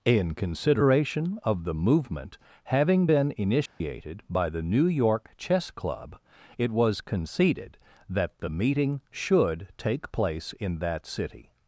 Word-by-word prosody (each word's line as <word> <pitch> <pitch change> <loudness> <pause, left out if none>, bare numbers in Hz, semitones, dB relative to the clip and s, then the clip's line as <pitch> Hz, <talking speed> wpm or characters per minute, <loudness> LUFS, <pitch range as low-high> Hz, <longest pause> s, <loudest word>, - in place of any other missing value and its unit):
In 105 -9 +4
consideration 145 - +2
of 95 -6 0
the 85 -1 -3
movement 95 - 0 0.2
having 180 +8 +4
been 145 -3 +4
initiated 110 +9 -3
by 90 -1 0
the 80 +1 -5
New 115 - +3
York 115 -10 +1
Chess 180 -1 0
Club, - - -8 0.4
it 120 -1 0
was 110 -2 +2
conceded 125 - -1 0.3
that - - -2
the 85 - -5
meeting 140 - 0
should 100 - +2
take - - -4
place 80 0 -2
in 90 -5 -3
that 85 -2 -4
city. - - -7
115 Hz, 135 wpm, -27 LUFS, 85-145 Hz, 0.4 s, In